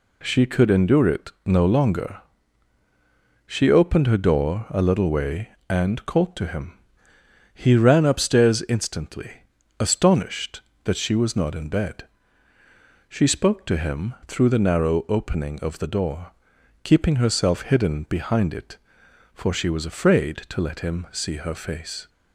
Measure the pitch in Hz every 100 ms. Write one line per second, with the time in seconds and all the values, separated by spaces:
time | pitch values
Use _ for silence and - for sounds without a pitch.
0 | _ _ - - 127 - 113 95 92 143
1 | 104 - - _ - 92 87 127 135 85
2 | - 101 _ _ _ _ _ _ _ _
3 | _ _ _ _ _ - 135 147 175 170
4 | 131 110 95 73 71 98 110 98 92 92
5 | 90 76 71 80 113 _ _ 92 92 110
6 | - 165 175 - 90 85 71 _ _ _
7 | _ _ _ _ _ - 127 120 117 156
8 | 151 135 - 123 117 110 - 117 - 85
9 | 76 - - - _ _ _ _ 110 -
10 | 180 165 82 - - - _ _ - 95
11 | - 110 117 - 78 82 78 90 95 -
12 | - _ _ _ _ _ _ _ _ _
13 | _ - 143 - 190 208 - 85 80 71
14 | 101 - - - 123 120 98 85 80 82
15 | - 107 - 80 73 76 80 80 82 101
16 | 87 76 87 _ _ _ _ _ - 156
17 | - 139 120 - 95 90 - 131 98 76
18 | 78 87 - 113 90 - - - _ _
19 | _ _ _ - 95 87 87 80 80 -
20 | 180 156 71 78 - - 78 - 85 85
21 | 87 - - 76 82 78 - 78 80 -
22 | - _ _